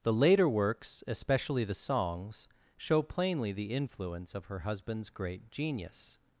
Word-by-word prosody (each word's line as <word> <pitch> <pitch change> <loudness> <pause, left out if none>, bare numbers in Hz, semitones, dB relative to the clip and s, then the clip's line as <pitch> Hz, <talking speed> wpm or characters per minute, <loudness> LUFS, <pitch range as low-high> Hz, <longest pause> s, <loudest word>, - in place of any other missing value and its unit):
The 115 - +3
later 175 - +8
works, 105 -2 0
especially 135 -1 +1
the 100 -2 -3
songs, 90 +4 -2 0.3
show 155 -1 +3
plainly 160 - 0
the 105 +2 -5
influence 95 -10 -4
of 100 -3 -7
her 95 -1 -7
husband's 105 +2 -5
great 95 +4 -7
genius. 145 -3 -5
110 Hz, 140 wpm, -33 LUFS, 100-140 Hz, 0.3 s, later